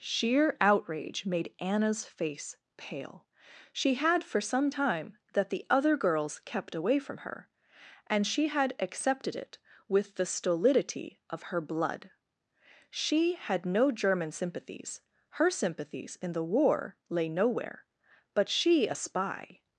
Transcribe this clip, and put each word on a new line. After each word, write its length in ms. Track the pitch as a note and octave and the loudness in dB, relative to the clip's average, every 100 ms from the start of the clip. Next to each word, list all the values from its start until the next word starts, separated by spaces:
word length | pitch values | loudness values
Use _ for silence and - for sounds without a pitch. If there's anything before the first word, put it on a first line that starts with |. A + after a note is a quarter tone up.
Sheer 540 | - - A#3 C4 D#4 - | -4 -2 2 4 2 4
outrage 680 | G3 G#3 - D#3 - - G3 | 4 4 2 -8 -6 -6 -2
made 260 | F3 E3+ _ | -2 -4 _
Anna's 460 | F3+ G#3 G#3+ A3 | -2 0 2 0
face 520 | - - D#3+ C#3+ - - _ | -8 -6 -6 -6 -14 -16 _
pale. 520 | - - C#3+ - - _ _ - - - | -20 -12 -10 -10 -16 _ _ -20 -20 -12
She 220 | - C#4 | -2 0
had 300 | C4 D#4 F4 | 2 2 2
for 180 | - G#3 | 2 -2
some 300 | - C4 C#4+ | 0 0 0
time 480 | C#4 C#4 E3 - - _ | 0 0 0 -6 -16 _
that 160 | G#3 F#3+ | -2 0
the 160 | G3 - | -4 0
other 280 | C4 D4+ | 2 4
girls 440 | D4+ F#3 D#3 D3+ - | 2 2 2 0 -6
kept 340 | - G#3 - | -8 -8 -6
away 240 | E3 F3 C#4+ | -4 0 0
from 200 | C#4 - | -2 -10
her, 300 | - - - _ _ - - - _ | -10 -12 -16 _ _ -20 -20 -20 _
and 200 | G#3+ G#3 | 0 2
she 220 | - D4+ | 0 0
had 260 | D4 C4+ - | 2 0 0
accepted 560 | F#3 - C4+ C4+ - | -6 0 0 0 -4
it 220 | - - - _ - _ | -6 -10 -18 _ -20 _
with 280 | G3 G3+ - | 0 0 -4
the 100 | F3+ | -4
stolidity 920 | - F#3 E3+ A3 C4+ - - - _ _ | -2 0 4 4 4 0 -8 -10 _ _
of 180 | D#3+ - | -10 -4
her 120 | F3 | -6
blood. 500 | D3+ D#3+ E3 - F#3+ _ _ _ _ _ _ - _ | -4 -2 -2 -4 -14 _ _ _ _ _ _ -20 _
She 460 | - - D4+ E4+ F4 | -6 0 2 2 -2
had 280 | - F#3 | -2 0
no 260 | F3+ F#3+ C#4 | 2 2 2
German 400 | A3 G3 F#3 D#3+ | 2 2 2 -2
sympathies; 680 | - F3 D#3 - - - - _ _ _ - | -4 -4 -4 -12 -14 -14 -16 _ _ _ 0
her 80 | E4+ | 2
sympathies 680 | F4 F#3 E3 D3+ C3+ - - | 2 -4 -4 -8 -8 -10 -8
in 120 | F3+ | -4
the 120 | E3 | -4
war 500 | E3 A3 C#4 B2 - _ _ | 0 4 4 2 -2 _ _
lay 180 | F3 E3 | -2 -2
nowhere. 600 | D#3+ A3+ G3+ - - _ _ _ _ _ | 0 0 0 -6 -12 _ _ _ _ _
But 140 | - F#3+ | 0 0
she 380 | - E4+ E4 G#3+ | 0 4 4 4
a 80 | |
spy! 680 | - - F#3 F#3+ - - - _ | -2 -4 -4 -4 -6 -12 -20 _